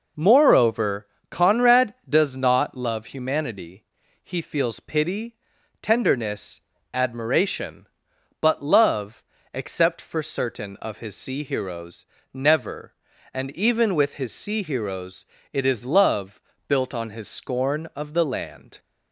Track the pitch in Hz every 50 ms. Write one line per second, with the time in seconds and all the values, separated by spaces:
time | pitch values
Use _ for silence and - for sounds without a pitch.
0 | _ _ _ 147 156 185 233 285 302 269 180 135 120 113 107 - 107 104 101 101
1 | - _ _ _ _ _ - - 175 185 214 240 247 240 240 254 254 208 - _
2 | _ 131 127 156 156 139 131 131 127 123 127 127 143 - - 127 123 117 113 110
3 | 110 - - 135 123 131 139 156 156 127 104 98 87 82 92 104 _ _ _ _
4 | _ _ _ _ _ - - 175 156 - - 147 131 117 110 - _ - - 151
5 | 151 165 190 208 226 233 _ _ _ _ _ _ _ _ _ _ - - 226 247
6 | 226 180 139 120 113 104 104 - - - - - _ _ _ _ _ _ - 127
7 | 127 123 117 117 113 117 131 160 202 190 - - 110 80 82 85 101 _ _ _
8 | _ _ _ _ _ _ _ _ - 156 151 - 143 143 180 220 226 180 120 107
9 | 101 104 - - _ _ _ _ _ _ - 131 135 - - - 170 170 - -
10 | - - - 160 147 - - - 127 117 - - 107 98 98 - - 110 104 -
11 | 120 107 98 - - - 131 143 147 127 139 113 101 92 87 85 85 87 - -
12 | - _ _ _ _ _ - 131 135 147 160 147 113 104 82 78 - - _ _
13 | _ _ _ _ _ - - 131 135 135 - - 202 233 233 226 233 214 185 151
14 | 139 - - - 135 113 - - - 202 214 220 185 143 143 120 107 98 95 92
15 | 92 92 95 - - _ _ _ _ _ - 139 131 131 127 107 117 127 151 190
16 | 196 151 113 104 98 98 - _ _ _ _ _ _ _ 143 135 131 - - 117
17 | 117 110 104 113 104 - - - - - 127 123 131 135 147 156 160 - _ 139
18 | 151 147 151 170 165 147 117 98 85 78 73 - - 107 - - _ _ _ _
19 | _ _